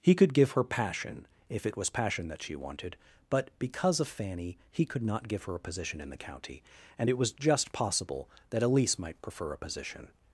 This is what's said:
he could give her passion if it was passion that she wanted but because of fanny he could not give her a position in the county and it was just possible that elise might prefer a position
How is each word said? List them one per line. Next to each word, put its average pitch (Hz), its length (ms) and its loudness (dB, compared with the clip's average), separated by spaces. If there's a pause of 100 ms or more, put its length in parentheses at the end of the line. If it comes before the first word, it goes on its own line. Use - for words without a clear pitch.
he 180 140 8
could 180 180 8
give 135 200 6
her 131 100 4
passion 110 640 -4 (200)
if 107 180 -4
it 107 120 -2
was 98 120 -2
passion 98 400 -2
that 80 120 -10
she 80 140 -8
wanted 69 420 -10 (320)
but 135 300 0
because 147 400 2
of 147 80 0
fanny 90 500 -6 (140)
he - 140 2
could - 180 -4
not 110 240 0
give 104 160 -4
her 92 120 -6
a 85 40 -6
position 82 420 -8
in 71 80 -10
the 67 80 -12
county - 460 -14 (340)
and 117 120 2
it 127 100 2
was 127 140 0
just 143 400 2
possible 80 580 -4 (200)
that 113 140 2
elise 127 340 4
might 82 240 -10
prefer 82 300 -8
a 73 60 -8
position - 500 -10 (260)